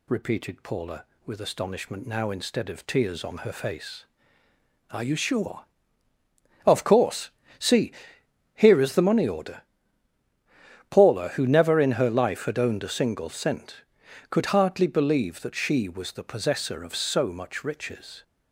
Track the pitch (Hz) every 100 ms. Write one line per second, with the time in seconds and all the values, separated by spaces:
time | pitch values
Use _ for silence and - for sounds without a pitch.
0 | _ 117 - 107 - 90 - 101 85 80
1 | - _ - 104 98 - 92 92 - 98
2 | 113 110 110 98 - - 98 85 - 139
3 | 104 85 85 85 - - 113 78 - -
4 | _ _ _ _ _ _ _ _ _ 110
5 | 120 156 - 254 185 - - _ _ _
6 | _ _ _ _ _ _ - 160 - 196
7 | 185 - - _ _ - - 240 - -
8 | - - _ _ _ - 214 170 135 -
9 | 180 226 131 80 - - _ _ _ _
10 | _ _ _ _ _ _ - - _ -
11 | 196 98 90 - 127 147 165 160 135 117
12 | 123 120 120 90 - 117 123 104 92 -
13 | 127 101 82 - 160 127 - - _ _
14 | - - _ 170 - 202 190 185 180 160
15 | 143 151 92 - - - - 143 95 90
16 | 90 - - 113 147 135 - 80 85 -
17 | - 170 120 87 92 - 143 151 - -
18 | - - _ _ _